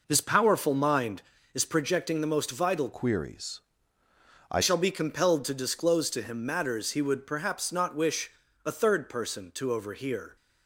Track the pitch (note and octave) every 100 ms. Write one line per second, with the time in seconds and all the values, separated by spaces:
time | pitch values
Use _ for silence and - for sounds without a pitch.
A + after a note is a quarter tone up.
0 | _ D3 - F3+ A3 F#3+ D3+ C#3 D3 C#3+
1 | A#2 F#2+ - _ _ C3 - D#3+ C#3 F3
2 | - D#3+ D#3 D3+ - A#2+ F3+ F3+ B2 -
3 | B2 G2+ C2+ - - - _ _ _ _
4 | _ _ _ - _ F3+ F#3 F3 F#3+ F#3
5 | D#3+ C#3 F3+ D#3 C3 C3+ B2 - E3 E3+
6 | C#3+ B2+ G#2+ A#2 A#2+ E3+ D3 A2+ G#2 D3
7 | C#3 C3+ - D3 G3 - - F3 F3+ D3
8 | D#3+ - - _ _ _ D#3 - A3 F#3+
9 | C3+ A#2+ G#2 - F2+ - C3 A#2 G2+ F#2
10 | C3+ A2+ D#2+ - _ _